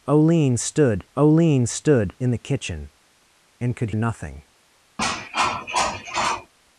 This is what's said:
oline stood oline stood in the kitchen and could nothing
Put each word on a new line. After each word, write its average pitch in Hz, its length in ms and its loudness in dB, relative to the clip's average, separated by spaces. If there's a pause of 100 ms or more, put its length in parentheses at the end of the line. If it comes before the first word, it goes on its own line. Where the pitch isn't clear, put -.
oline 151 500 4
stood 113 480 0 (100)
oline 151 500 4
stood 113 520 0
in 123 140 0
the 113 60 -2
kitchen 82 520 -8 (680)
and 120 160 -4
could 113 200 -6
nothing 107 500 -6 (2250)